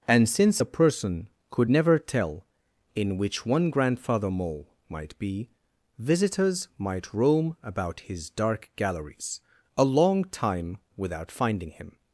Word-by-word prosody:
And 115 -1 +7
since 200 - +5
a - - +3
person 105 - +1 0.2
could 120 0 +2
never 160 +4 +6
tell 100 - -3 0.5
in 100 -3 -1
which 100 +1 -2
one 160 +8 +2
Grandfather 125 -7 0
Mole 85 -5 -5 0.2
might 75 -1 -11
be, 100 +3 -6 0.5
visitors 185 - +2
might 95 -2 -6
roam 155 +8 +3
about 95 -7 -6
his 85 -4 -9
dark 110 +4 -2
galleries 85 - -5 0.4
a 135 - +7
long 180 +8 +4
time 95 - -4 0.2
without 90 -4 -7
finding 105 -10 -2
him. - - -18
110 Hz, 135 wpm, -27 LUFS, 95-150 Hz, 0.5 s, And